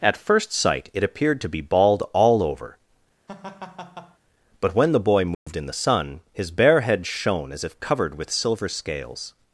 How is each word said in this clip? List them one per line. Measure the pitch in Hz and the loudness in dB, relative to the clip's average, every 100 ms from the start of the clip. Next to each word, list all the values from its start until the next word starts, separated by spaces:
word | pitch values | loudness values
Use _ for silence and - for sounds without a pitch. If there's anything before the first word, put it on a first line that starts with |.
At | 107 - | 2 0
first | - 214 - | 0 0 0
sight | - - 69 - | 0 0 0 -4
it | 98 | -4
appeared | 98 - 151 143 | -2 0 -2 0
to | 85 | -4
be | 80 | -6
bald | 73 90 101 104 - | 0 4 6 4 0
all | 95 113 117 | 4 4 4
over; | 80 69 58 - _ _ _ _ - 190 190 190 214 - 175 - - _ _ _ _ _ | 2 -4 -12 -18 _ _ _ _ -20 -16 -16 -16 -16 -16 -18 -18 -20 _ _ _ _ _
but | 98 | -2
when | 98 156 | 2 2
the | 135 | 2
boy | 101 101 | 4 2
moved | 90 85 - | 2 -4 -8
in | 80 | -10
the | 69 - | -8 -4
sun, | - 110 71 69 _ | 0 0 -2 -12 _
his | - 90 | -10 -8
bare | 85 127 160 | 2 4 4
head | 120 101 87 | 2 0 -2
shone | - - 90 67 | -4 -2 -2 -4
as | 71 | -8
if | 82 - | -10 -10
covered | - 147 85 | -4 -2 -2
with | 73 76 | -4 -6
silver | - 117 113 98 | -4 -2 -2 -4
scales. | - - 73 62 62 - _ _ | -6 -8 -8 -10 -14 -16 _ _